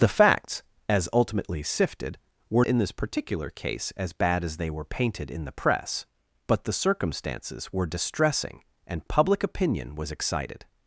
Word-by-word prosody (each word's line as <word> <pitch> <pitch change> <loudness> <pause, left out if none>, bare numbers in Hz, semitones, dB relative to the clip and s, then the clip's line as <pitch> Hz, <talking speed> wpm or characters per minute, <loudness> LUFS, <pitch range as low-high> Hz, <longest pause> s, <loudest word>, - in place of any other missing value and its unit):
The - - +9
facts, - - +5 0.3
as 100 -5 +4
ultimately 105 -9 +2
sifted, 75 - -1 0.3
were 120 +3 +5
in 125 0 +3
this 105 -5 +2
particular - - -4
case - - -4
as 90 -3 -4
bad 90 0 +2
as 80 -2 -4
they 80 -2 -3
were 75 0 -6
painted 120 +6 -2
in 80 -2 -6
the 65 - -8
press, - - 0 0.4
but - - +2
the - - -1
circumstances 190 - -2
were 95 -2 0
distressing 140 - 0 0.2
and 80 -2 -7
public 195 +7 +4
opinion 145 - -1
was 75 0 -5
excited. 75 - -3
90 Hz, 160 wpm, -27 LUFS, 80-125 Hz, 0.4 s, The